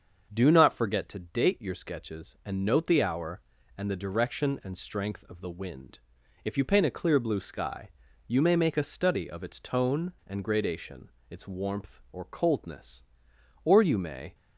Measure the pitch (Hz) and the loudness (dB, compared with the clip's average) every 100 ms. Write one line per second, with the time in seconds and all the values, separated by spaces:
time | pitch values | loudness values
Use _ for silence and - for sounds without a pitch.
0 | _ _ _ 104 131 170 147 - 110 101 | _ _ _ 4 6 8 6 4 0 0
1 | - 98 85 117 151 196 101 90 - 85 | -4 -12 -6 0 2 0 -6 -6 -8 -10
2 | - 80 80 - 104 98 98 135 160 165 | -10 -12 -14 -14 -6 -2 2 2 2 2
3 | 101 85 80 90 _ _ _ - 101 95 | 2 -2 -6 -10 _ _ _ -8 -4 -4
4 | 98 101 120 - 143 139 95 92 - 104 | -2 0 0 0 -2 -2 -6 -10 -6 -4
5 | 101 - - 85 90 87 95 67 65 - | -4 -6 -14 -12 -10 -8 -8 -8 -14 -20
6 | _ _ _ _ 107 135 135 202 156 - | _ _ _ _ -4 -2 2 4 2 0
7 | 170 143 117 101 - - 76 64 - - | 2 2 2 -2 -4 -6 -6 -6 -14 -20
8 | - _ - 123 165 170 160 151 - - | -20 _ -2 2 4 4 2 0 -4 0
9 | 180 135 85 85 87 - - 127 127 147 | 0 0 -6 -8 -10 -10 -4 0 2 0
10 | 175 - - 101 104 107 101 80 - 65 | -4 -8 -8 -6 0 0 0 -4 -10 -14
11 | - _ _ 95 - 92 98 101 - - | -18 _ _ -14 -10 -4 -2 -4 -8 -20
12 | - 90 90 - 170 147 - 73 - - | -14 -12 -12 0 2 2 -2 -12 -14 -16
13 | _ _ _ _ _ _ 156 202 196 104 | _ _ _ _ _ _ 6 6 6 2
14 | 82 65 80 _ _ | 0 -8 -12 _ _